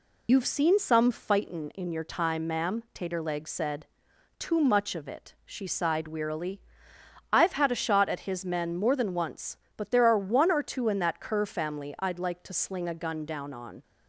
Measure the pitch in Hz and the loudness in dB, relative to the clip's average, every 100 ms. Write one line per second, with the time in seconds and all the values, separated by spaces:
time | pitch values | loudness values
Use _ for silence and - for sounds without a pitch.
0 | _ _ - 262 247 - 311 392 - 233 | _ _ 2 2 2 2 4 4 4 4
1 | 240 - - 202 - 170 151 - 180 160 | 4 0 0 0 0 -8 -8 -6 -4 -4
2 | 160 - 165 160 165 160 170 226 - - | -6 -2 -2 0 -2 -2 -2 -4 -8 -8
3 | 170 170 160 151 160 - 151 147 - _ | -4 -4 -2 -4 -6 -4 -4 -4 -10 _
4 | _ _ _ _ - 330 277 208 - 170 | _ _ _ _ -2 2 4 4 0 -8
5 | 143 95 - _ - - 190 - 170 160 | -8 -12 -14 _ -16 -10 -8 -2 0 0
6 | 160 156 156 156 180 196 - _ - - | -2 -4 -4 -4 -6 -8 -16 _ -20 -20
7 | - - _ 226 349 - 277 240 - 202 | -20 -20 _ 4 4 4 0 0 2 4
8 | 196 180 - 185 185 175 170 175 214 262 | 4 0 -4 -4 -2 -2 0 0 0 2
9 | 214 175 160 - - - _ - 208 247 | 0 0 -2 -6 -12 -14 _ -10 0 4
10 | 233 220 190 240 349 311 - - 233 202 | 6 4 2 2 4 2 -2 -2 0 2
11 | 175 - - 208 208 - 156 147 143 - | 0 -2 -4 -2 -2 -2 -4 -4 -8 -4
12 | 190 175 180 175 - 180 - 185 175 165 | -4 -2 -4 -4 -8 -8 -4 -4 -4 -4
13 | 165 160 151 151 143 123 120 95 _ _ | -4 -4 -6 -6 -6 -8 -10 -12 _ _